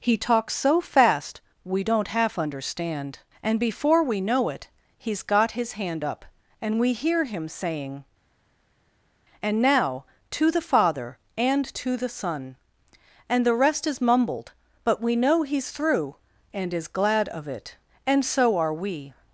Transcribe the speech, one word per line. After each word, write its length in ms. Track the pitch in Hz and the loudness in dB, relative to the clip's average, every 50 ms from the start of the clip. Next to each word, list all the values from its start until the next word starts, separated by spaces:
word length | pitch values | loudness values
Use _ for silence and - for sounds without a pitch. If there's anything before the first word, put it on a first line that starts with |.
He 160 | - 247 233 | 2 0 0
talks 380 | 220 - - 233 220 220 - - | 0 2 2 2 2 2 -2 -8
so 260 | - - 269 311 349 | 0 2 2 2 2
fast 600 | 330 - - 277 247 208 156 147 - - - - _ _ _ _ _ | 0 2 4 6 6 6 4 0 -6 -12 -18 -18 _ _ _ _ _
we 200 | 180 185 196 185 | -4 -4 -2 0
don't 240 | 214 226 220 202 | 0 0 0 -2
half 320 | - - 226 226 214 - 185 | -2 -2 -2 -2 0 -2 -4
understand, 800 | 160 151 143 135 - - - - 170 170 160 147 143 139 135 - _ _ _ - - | -4 -4 -6 -8 -10 -8 -6 -6 -6 -4 -4 -6 -8 -8 -12 -16 _ _ _ -8 -4
and 160 | 214 220 214 | -2 -2 0
before 420 | 240 233 214 - - 294 320 339 | -2 -2 -4 -2 2 2 4 4
we 180 | 320 262 220 196 | 2 0 -2 -2
know 300 | 185 208 240 269 233 160 | 0 0 0 0 0 -2
it 180 | 139 - - _ _ _ _ _ _ | -4 -6 -14 _ _ _ _ _ _
he's 240 | _ - 233 208 - | _ -6 -6 -6 -6
got 300 | - - 202 202 220 226 | -2 2 2 2 2 2
his 220 | - 233 240 233 - | 0 -6 -6 -6 -6
hand 300 | 208 208 175 165 160 147 | -6 -6 -4 -4 -4 -4
up 220 | 147 123 _ - - _ _ _ _ _ _ | -4 -6 _ -12 -20 _ _ _ _ _ _
and 200 | 214 214 220 226 | -4 -2 0 2
we 140 | 240 247 247 | 2 2 0
hear 320 | - - 320 339 339 311 | 0 0 0 0 0 -2
him 220 | 247 208 175 160 | -2 -4 -6 -6
saying: 560 | 156 - - - 170 160 151 139 135 135 139 139 _ _ _ _ _ _ _ _ _ _ _ _ _ _ _ _ _ _ _ _ _ _ _ _ _ _ _ | -8 -8 -4 -4 -4 -2 -4 -6 -8 -10 -12 -14 _ _ _ _ _ _ _ _ _ _ _ _ _ _ _ _ _ _ _ _ _ _ _ _ _ _ _
"And 220 | - 208 208 220 | -4 -2 0 2
now 420 | 240 269 285 254 175 139 131 131 - _ _ _ _ _ | 4 4 4 4 2 0 -4 -6 -10 _ _ _ _ _
to 180 | - - 311 320 | -2 2 2 2
the 100 | 311 339 | 2 0
Father 560 | - - - 226 196 170 151 139 120 120 131 _ _ _ _ | -2 2 4 4 4 4 2 0 -8 -10 -12 _ _ _ _
and 400 | - 240 254 269 285 269 - _ | -2 0 2 2 0 -2 -4 _
to 200 | - - 254 254 | -6 -4 -4 -2
the 140 | 240 247 240 | -2 -4 -6
Son." 460 | - - - 180 160 143 131 131 131 _ _ _ _ _ _ _ _ _ _ _ _ _ _ _ | -6 -6 -6 -4 -4 -4 -8 -10 -14 _ _ _ _ _ _ _ _ _ _ _ _ _ _ _
And 160 | 240 247 240 | 0 2 4
the 80 | 240 233 | 2 4
rest 320 | 233 262 302 302 - - | 4 4 4 4 2 -2
is 160 | 311 269 - | -4 -2 0
mumbled, 520 | 254 233 240 254 240 185 131 117 117 - _ _ _ _ _ _ _ | 4 4 4 4 4 0 -2 -8 -8 -14 _ _ _ _ _ _ _
but 160 | 233 220 - | 0 0 2
we 160 | 226 233 240 | 0 0 2
know 280 | 233 247 269 320 339 311 | 2 4 4 4 2 2
he's 260 | 269 285 277 254 - | 0 -2 -4 -4 -6
through 460 | - - 294 320 294 185 147 135 - _ _ _ _ _ _ _ - | -8 -2 0 0 0 0 -2 -4 -8 _ _ _ _ _ _ _ -6
and 180 | 202 190 180 175 | -6 -4 -2 -2
is 140 | 170 160 | -4 -6
glad 420 | - - 190 196 208 220 220 208 - | -4 -2 0 0 2 2 0 0 -2
of 180 | - 160 147 | -6 -8 -8
it, 300 | 151 131 104 _ - - _ _ _ _ _ _ | -8 -10 -10 _ -16 -20 _ _ _ _ _ _
and 180 | 247 277 277 262 | 2 2 2 2
so 320 | - - 269 247 233 208 | 0 2 2 4 4 4
are 160 | 175 160 156 156 | 2 0 0 -2
we. 400 | 160 185 208 180 147 139 139 - _ _ _ | -4 -4 -6 -6 -6 -10 -12 -18 _ _ _